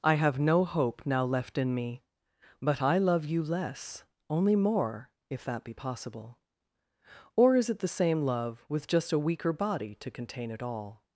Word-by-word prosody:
I 155 0 +6
have 150 -3 +2
no 160 +5 +5
hope 150 -9 -1
now 130 -2 +2
left 130 +2 -2
in 130 -1 +1
me: 120 0 -5 0.6
but 145 -2 0
I 140 +8 +4
love 175 -4 +3
you 165 +2 -1
less, 170 +4 -5 0.3
only 190 +7 +4
more, 190 - +1 0.2
if 135 -2 -8
that 120 -3 -5
be 115 - -11
possible: 120 -2 -9 1.0
or 255 +3 +8
is 240 -2 +3
it 225 - -2
the 190 -2 -2
same 165 -3 +1
love 120 -3 -3
with 150 0 -3
just 170 0 +1
a 155 - +3
weaker 165 +2 0
body 160 - -3
to - - -9
contain 120 -1 -8
it 110 +1 -9
all? 110 -3 -8
150 Hz, 185 wpm, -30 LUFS, 120-170 Hz, 1.0 s, or